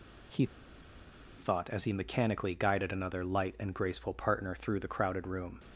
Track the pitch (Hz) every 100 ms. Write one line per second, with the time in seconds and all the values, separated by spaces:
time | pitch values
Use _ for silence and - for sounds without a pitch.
0 | - - - - 131 - - - - -
1 | - - - - - 90 - 101 113 98
2 | 92 - 113 101 98 87 104 98 95 95
3 | 92 92 92 95 95 - 101 92 95 -
4 | - - - 104 98 87 - 101 - -
5 | 98 92 92 92 90 87 -